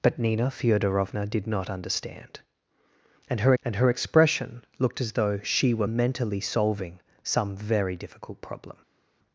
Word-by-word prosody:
But - - +3
Nina 115 +1 +1
Fyodorovna 105 -5 0
did 105 -1 -3
not 105 -4 -3
understand, 95 -2 -6 0.9
and 120 -4 -2
her 130 +3 +6
and 120 -6 -3
her 125 +2 +5
expression 125 -2 +3
looked 125 0 -1
as 115 -4 -2
though 105 -3 0
she 125 +4 +2
were 110 -3 0
mentally 120 -2 -1
solving 100 -3 -2 0.2
some 100 -1 -1
very 105 -3 -1
difficult - - -14
problem. - - -12
110 Hz, 140 wpm, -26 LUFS, 100-120 Hz, 0.9 s, her